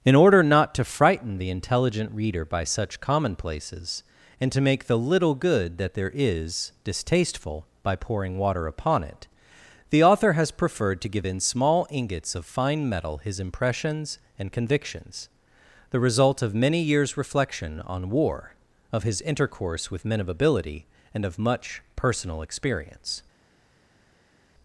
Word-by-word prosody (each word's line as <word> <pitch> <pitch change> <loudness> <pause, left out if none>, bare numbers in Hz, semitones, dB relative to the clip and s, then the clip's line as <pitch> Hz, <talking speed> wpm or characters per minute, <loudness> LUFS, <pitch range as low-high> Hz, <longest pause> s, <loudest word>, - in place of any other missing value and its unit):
In 130 +1 +8
order 190 +5 +10
not 150 -1 +6
to 130 - +1
frighten 120 - +3
the 95 0 -5
intelligent 110 +3 0
reader 105 -6 -3
by 75 - -3
such - - -2
commonplaces, 90 - -3 0.4
and 130 0 0
to 135 - +1
make 135 -1 +2
the 120 - +3
little 155 +6 +3
good 95 - 0
that 95 -2 -4
there 95 -3 -3
is 85 - -1
distasteful 145 - -1 0.2
by 100 - 0
pouring 95 -4 -5
water 95 -4 0
upon 80 - 0
it, - - -16 0.6
the 150 +1 +7
Author 205 +3 +7
has 160 -1 +2
preferred 105 - -2
to 115 - -5
give 100 -1 -4
in 95 0 -4
small 140 - +3
ingots 95 - -4
of 90 -3 -9
fine 140 - -1
metal 80 -9 -4
his 100 +6 -7
impressions 125 - -3 0.2
and 95 -1 -9
convictions, 120 +5 -3 0.6
the 130 - 0
result 135 +2 +4
of 115 -4 -1
many 135 +9 +3
years' 145 -4 +2
reflection 130 - -3
on 90 +1 -7
War, 150 +6 -1 0.4
of 110 -3 -1
his 110 -5 -1
intercourse 115 - -3
with 95 +3 -9
men 110 -1 -1
of 90 - -7
ability, 90 - 0 0.3
and 105 -2 -3
of 90 -3 -7
much 120 +2 -2 0.2
personal 80 -3 -2
experience. - - -5
115 Hz, 150 wpm, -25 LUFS, 90-140 Hz, 0.6 s, order